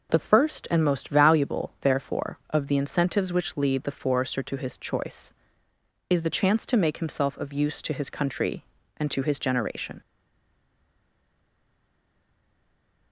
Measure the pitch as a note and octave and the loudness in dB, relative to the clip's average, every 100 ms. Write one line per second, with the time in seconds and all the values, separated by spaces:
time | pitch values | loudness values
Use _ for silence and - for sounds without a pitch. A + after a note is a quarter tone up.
0 | _ E3 - A3 D4+ - - E3 D#3 C3+ | _ 0 6 4 4 -4 0 2 2 0
1 | - D3 D3 D#3+ C#3 - - _ C#3 C3+ | 2 4 6 6 2 -2 -6 _ 0 0
2 | - - - - _ D#3 C#3+ C#3 C#3+ - | -2 -4 -4 -10 _ -2 0 0 0 0
3 | F3 G#3 F#3 F3+ - - C#3+ C3+ - - | 2 0 0 -2 -2 -2 0 0 -2 -4
4 | C3 B2+ C3 - - C3+ C3 - - B2+ | 0 0 0 -4 -4 -6 -6 -8 -4 -4
5 | - - - _ _ _ _ _ _ _ | -4 -8 -10 _ _ _ _ _ _ _
6 | _ F3 E3 - F#3 A3 - A3+ D#3+ - | _ 0 0 0 2 2 2 2 2 0
7 | D#3+ - C#3 - C#3 C#3+ D3 - - C#3+ | -6 0 -2 -2 -6 0 0 -2 -6 -4
8 | C#3 - C#3 - F#2+ - _ _ _ _ | -4 -2 -4 0 -2 -2 _ _ _ _
9 | D3+ - C3+ C#3+ C3 B2+ G#2+ - - - | -2 0 0 0 0 0 -2 -6 -10 -12
10 | _ _ _ _ _ _ _ _ _ _ | _ _ _ _ _ _ _ _ _ _
11 | _ _ _ _ _ _ _ _ _ _ | _ _ _ _ _ _ _ _ _ _
12 | _ _ _ _ _ _ _ _ _ _ | _ _ _ _ _ _ _ _ _ _
13 | _ | _